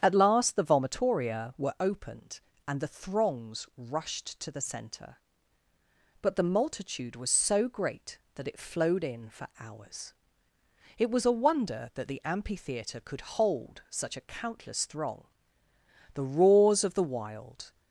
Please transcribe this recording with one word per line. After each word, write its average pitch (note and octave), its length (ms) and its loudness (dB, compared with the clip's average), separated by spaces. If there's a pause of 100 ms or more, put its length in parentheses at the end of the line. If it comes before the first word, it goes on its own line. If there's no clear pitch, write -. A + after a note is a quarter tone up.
At F#3+ 120 6
last G#3 400 6
the F#3 100 2
vomitoria C3 920 0
were C#3 220 -4
opened - 600 -6 (280)
and C#3 140 -4
the D3+ 60 -4
throngs D3 800 -4 (100)
rushed B2+ 600 -8
to - 120 -10
the C#3+ 100 -10
centre. - 560 -10 (1040)
But F#3+ 140 2
the F3 160 2
multitude F#3+ 640 -2
was B2 140 -6
so G#3+ 380 4
great - 500 -6 (180)
that C#3 120 -8
it - 120 -10
flowed E3+ 440 0
in A#2 260 -8
for - 180 -14 (120)
hours. G#2+ 540 -16 (840)
It A3 140 2
was B3 140 0
a A#3+ 60 6
wonder A3+ 640 2
that B2+ 120 -6
the C3+ 160 -8
amphitheatre D#3 760 -6
could - 360 -12
hold F3 540 0
such - 280 -8
a C3 40 -12
countless - 640 -8
throng. D3 400 -8 (880)
The C#3 100 -4
roars G3 600 6
of F#3 120 -2
the F3+ 140 0
wild G#2+ 640 -10 (180)